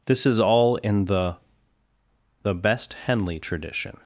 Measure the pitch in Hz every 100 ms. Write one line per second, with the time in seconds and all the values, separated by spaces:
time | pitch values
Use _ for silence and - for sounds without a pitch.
0 | - 127 139 113 98 113 120 120 110 101
1 | 95 95 90 87 _ _ _ _ _ _
2 | _ _ _ _ 104 90 104 117 - -
3 | - 120 90 80 - 85 80 - - -